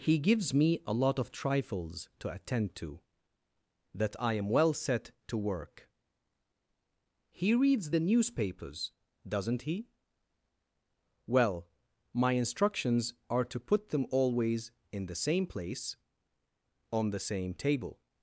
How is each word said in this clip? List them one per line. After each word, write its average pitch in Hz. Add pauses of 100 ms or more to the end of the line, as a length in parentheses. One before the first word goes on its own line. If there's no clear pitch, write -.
He 160
gives 190
me 156
a 107
lot 131
of 120
trifles 95
to -
attend 107
to, 78 (920)
that 104
I 117
am 101
well 151
set - (160)
to 117
work! 98 (1400)
He 202
reads 247
the 160
newspapers, 160 (340)
doesn't 104
he? 180 (1400)
Well, 110 (460)
my 123
instructions 123 (140)
are 123
to 120
put 208
them 135
always 120 (220)
in 98
the 87
same 180
place, 95 (960)
on 110
the 98
same 92
table. 120 (240)